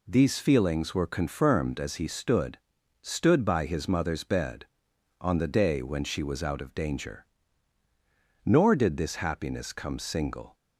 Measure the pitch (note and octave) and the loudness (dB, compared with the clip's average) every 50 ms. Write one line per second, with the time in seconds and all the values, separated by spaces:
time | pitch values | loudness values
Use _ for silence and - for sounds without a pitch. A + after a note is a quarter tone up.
0 | _ - F2+ B2+ C#3 B2 - - - - C#3+ B2 G2 F2 D#2+ D#2+ D#2+ - - F#2+ | _ 2 4 4 4 4 2 -2 2 4 4 4 4 4 2 0 -2 -2 0 -2
1 | F2 - - - F2 D2+ - - D#3 D3+ B2+ E2+ C2 B1+ B1+ D2 C#2+ D2 - - | -2 -2 -2 -2 -2 -2 0 0 2 4 4 2 2 -2 -4 -4 -6 -6 -4 -6
2 | D#2+ D2+ - - - - B2 F#2+ C#2 B1 B1 _ _ _ _ _ _ _ _ _ | -6 -6 -6 -6 0 0 2 2 0 -2 -8 _ _ _ _ _ _ _ _ _
3 | _ - - - - E3 F3 D3+ G#2+ G#2 F2 E2 D#2 D#2 E2+ D#2 - - F#2 E2+ | _ -10 -8 2 4 4 4 4 4 2 0 0 0 -2 -4 -4 0 0 0 2
4 | E2+ E2+ E2 D#2 - _ G2+ F2+ D2+ B1+ A#1+ - - _ _ _ _ _ _ _ | 2 0 -2 -4 -2 _ 0 0 0 -2 -8 -12 -18 _ _ _ _ _ _ _
5 | _ _ _ _ - F2+ F2+ D#2+ E2 D2+ - A2+ G2+ F2 D2+ C2+ B1 C2 D2 C#2+ | _ _ _ _ -2 0 0 0 0 2 2 2 2 2 2 -2 -4 -4 -4 -4
6 | C#2+ - - - D2+ C#2+ C#2 C2 E2 D2 C#2+ B1+ C#2 C2 _ - D#2+ D2+ C#2+ C2 | -4 -4 -4 -4 -4 -4 -4 -4 -4 -4 -4 -6 -8 -10 _ -6 -4 -4 -4 -4
7 | - - G#1 - _ _ _ _ _ _ _ _ _ _ _ _ _ _ _ _ | -6 -10 -14 -16 _ _ _ _ _ _ _ _ _ _ _ _ _ _ _ _
8 | _ _ _ _ _ _ _ _ _ - G#2 D3 G3 A#3 A3 D3 A#2+ F#2 D2 C#2+ | _ _ _ _ _ _ _ _ _ 4 6 6 6 6 4 4 2 0 2 0
9 | E2 D2+ - - - E2 D2 _ - C2 C2 B1 B1+ - - - - D2+ C#2 B1+ | -4 -4 -4 -4 -4 -4 -4 _ -6 -6 -6 -8 -8 -10 -12 -8 -6 -6 -6 -6
10 | - - - E2 D2+ C2+ A#1+ A#1+ A1+ - _ _ _ _ _ | -6 -6 -4 -2 -2 -2 -6 -8 -12 -16 _ _ _ _ _